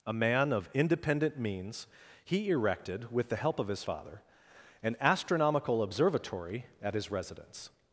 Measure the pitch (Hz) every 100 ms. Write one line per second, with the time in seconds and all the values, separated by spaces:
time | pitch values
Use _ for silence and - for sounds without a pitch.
0 | - 113 117 127 143 110 87 135 156 165
1 | 160 147 151 151 110 95 95 - - -
2 | - - - 185 208 156 107 87 - 95
3 | 117 117 120 110 151 160 101 101 - 80
4 | 76 78 _ _ - - - - 113 117
5 | 139 185 - 170 151 160 147 117 104 92
6 | 175 151 - 95 85 113 - - 101 107
7 | 98 98 87 - 80 - - _ _